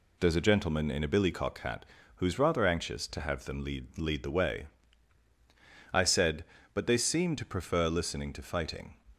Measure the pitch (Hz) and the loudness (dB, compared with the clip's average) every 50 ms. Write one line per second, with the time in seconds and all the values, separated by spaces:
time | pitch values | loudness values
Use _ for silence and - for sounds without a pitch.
0 | _ _ _ _ 92 87 78 85 80 107 104 98 - 85 78 78 76 76 65 76 | _ _ _ _ 2 4 4 4 4 4 4 4 4 0 0 0 0 0 -2 -2
1 | 78 73 98 101 98 87 - - 69 64 - - - 64 57 - - - - - | -2 2 2 2 2 2 0 0 -4 -4 -4 -6 -6 -6 -6 -8 -12 -20 -20 -20
2 | - - - - 90 90 82 - 135 160 165 135 104 90 85 82 - - 57 - | -20 -20 -6 -2 -2 -2 2 2 2 2 2 2 2 2 2 2 -2 -6 -8 -8
3 | - - - - 69 71 71 67 - - 69 69 69 71 69 67 64 62 - - | -8 -8 -8 -8 -4 -4 -4 -4 -4 -8 -6 -6 -4 -4 -6 -6 -8 -10 -8 -4
4 | 80 78 78 69 69 71 71 90 90 71 55 - 76 - _ _ _ _ _ _ | -2 -2 -2 -2 -4 -2 0 0 0 0 -2 -6 -10 -14 _ _ _ _ _ _
5 | _ _ _ _ _ _ _ _ _ _ _ _ - - - - - - - 92 | _ _ _ _ _ _ _ _ _ _ _ _ -20 -20 -20 -20 -14 0 0 2
6 | 92 - - - 90 80 78 80 - - - - - _ _ 104 92 - 120 120 | 2 4 4 4 4 4 2 0 -10 -16 -20 -20 -20 _ _ -2 2 2 2 2
7 | - - - 160 180 175 156 - - - - 95 - - - 87 85 82 82 85 | 2 0 0 0 0 0 -2 -4 -4 -6 -6 -6 -4 0 0 2 2 2 2 0
8 | 82 - - 73 71 71 69 - 76 - - 87 80 73 73 - - - - _ | -2 -2 -6 -6 -6 -6 -8 -10 -10 -6 -4 -4 -4 -4 -8 -12 -14 -16 -20 _
9 | _ - - | _ -20 -20